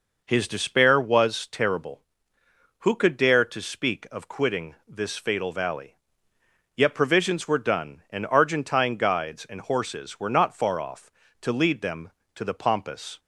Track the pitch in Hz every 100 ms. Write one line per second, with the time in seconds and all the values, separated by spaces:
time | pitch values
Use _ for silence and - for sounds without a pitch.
0 | _ _ - 120 107 107 - 127 127 139
1 | 113 117 113 110 - - 107 90 80 69
2 | _ _ _ _ _ _ _ _ 196 226
3 | 185 135 131 123 117 110 - - 135 98
4 | - 107 - - 135 98 80 78 _ 107
5 | 104 - - 101 92 90 90 76 69 _
6 | _ _ _ _ _ _ _ - 143 -
7 | 135 175 180 175 - 151 120 95 76 71
8 | _ 101 107 135 156 160 131 135 123 110
9 | 107 90 80 78 - 95 - 131 127 78
10 | 69 - 101 139 180 - 110 87 69 64
11 | - _ _ _ - 120 165 131 95 82
12 | 82 _ _ - 98 92 120 107 78 71
13 | - -